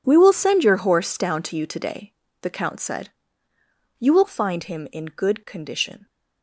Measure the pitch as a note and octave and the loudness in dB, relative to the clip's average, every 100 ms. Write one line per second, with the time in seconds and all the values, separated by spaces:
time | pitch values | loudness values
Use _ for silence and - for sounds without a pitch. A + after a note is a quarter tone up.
0 | - D#4 F#4+ F#4+ F#4+ G4 B3 F#3+ G3 E3+ | 6 8 8 6 2 4 4 2 2 0
1 | G3 - F3 D#3+ E3 D#3+ D#3 - G#2 - | 0 -6 -4 -4 -6 -6 -6 -6 -8 -8
2 | G#3 _ _ _ - - F3 - - C3 | -16 _ _ _ -10 -6 -8 -6 -8 -8
3 | - _ _ _ _ _ _ _ _ _ | -10 _ _ _ _ _ _ _ _ _
4 | B3 E4+ G4 - G3+ F3 - D#3+ D3+ D#3+ | 2 4 2 -2 -4 -4 -6 -10 -10 -10
5 | D#3+ - F#3+ G#3+ - F3 D3 - - - | -10 -4 -2 -2 -8 -12 -10 -8 -8 -10
6 | _ _ _ _ | _ _ _ _